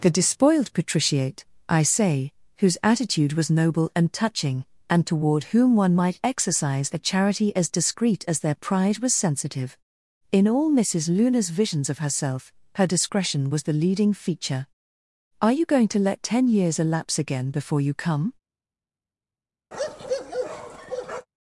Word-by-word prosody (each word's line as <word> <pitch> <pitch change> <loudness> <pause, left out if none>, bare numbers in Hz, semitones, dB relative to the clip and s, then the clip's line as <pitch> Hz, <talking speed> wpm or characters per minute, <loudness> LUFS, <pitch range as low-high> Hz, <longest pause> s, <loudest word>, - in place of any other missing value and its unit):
the 180 - +5
despoiled 265 - +3
patriciate, 150 -6 -1 0.2
I 160 -2 +3
say, 145 - +2 0.3
whose 185 -4 +3
attitude 200 - +2
was 165 0 0
noble 160 0 +1
and 170 -2 +2
touching, 155 -14 -3 0.2
and 170 -2 +3
toward 150 -2 0
whom 240 +2 +4
one 190 -4 +4
might 180 0 0
exercise 155 - 0
a - - -4
charity 200 +4 0
as 180 -4 +1
discreet 200 +3 0
as 165 -4 0
their 150 -2 -2
pride 195 +6 -1
was 255 +2 +1
sensitive. 140 - -2 0.5
In 200 0 +5
all 280 +8 +2
Missus 185 - +1
Luna's 220 +2 +2
visions 165 -7 -1
of 150 - -6
herself, 140 -3 -3 0.2
her 195 -2 +3
discretion 175 -5 0
was 155 0 -2
the 160 -2 -2
leading 195 +6 +2
feature. 155 -9 -5 0.7
"Are 215 +2 +4
you 335 +5 0
going 270 -8 +4
to 210 - 0
let 195 0 -1
ten 250 +4 +1
years 185 -9 +2
elapse 160 0 -1
again 135 -3 -4
before 150 0 -2
you 145 +1 -1
come?" 165 - -3
175 Hz, 140 wpm, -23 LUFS, 150-210 Hz, 0.7 s, the